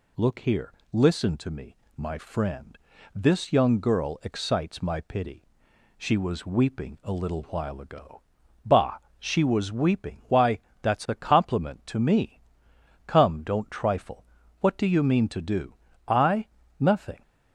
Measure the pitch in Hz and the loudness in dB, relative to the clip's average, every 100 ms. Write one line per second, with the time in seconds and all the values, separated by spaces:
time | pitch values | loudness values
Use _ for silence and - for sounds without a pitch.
0 | _ - 117 - - 98 - _ _ 110 | _ -2 -2 0 -2 -2 -4 _ _ 4
1 | 143 - - 76 92 73 65 _ _ - | 4 4 -2 -2 -8 -10 -12 _ _ -10
2 | 76 78 - - 104 135 - - _ - | -8 -8 -6 -2 -2 -4 -14 -20 _ -20
3 | - 104 113 180 - 139 127 113 117 104 | -14 0 2 2 0 2 4 2 2 0
4 | 73 78 - - - 98 80 - 87 80 | -2 -8 -12 -10 -2 -2 -4 -6 -4 -4
5 | - 101 82 67 _ _ _ _ _ _ | -6 -8 -8 -12 _ _ _ _ _ _
6 | - 107 92 85 87 101 131 127 69 73 | -2 0 0 -6 -4 0 0 -2 -12 -12
7 | - 92 87 82 73 87 73 69 69 71 | -8 -6 -4 -6 -6 -8 -8 -12 -16 -18
8 | - - _ _ _ _ 107 120 65 - | -18 -20 _ _ _ _ 4 4 4 -6
9 | _ _ - - 143 110 98 113 160 196 | _ _ -4 0 2 2 0 -2 0 -2
10 | 82 - _ 127 123 107 _ _ 110 104 | -6 -14 _ 2 2 0 _ _ -4 -2
11 | - 110 - 151 - 113 78 67 - 113 | -4 -8 2 2 4 -4 -4 -10 -8 -2
12 | 123 208 - _ _ _ _ _ _ _ | 2 2 0 _ _ _ _ _ _ _
13 | - 160 120 78 82 104 107 - 110 95 | 0 4 4 2 -4 -4 -4 -4 -2 -2
14 | - - _ _ _ _ 196 - 196 175 | -8 -18 _ _ _ _ -2 0 0 2
15 | 143 127 110 95 82 101 64 _ _ _ | 2 2 2 -4 -4 -4 -4 _ _ _
16 | - - 151 214 - _ _ _ 143 202 | -2 2 2 0 -6 _ _ _ 0 0
17 | - - _ _ _ | -4 -16 _ _ _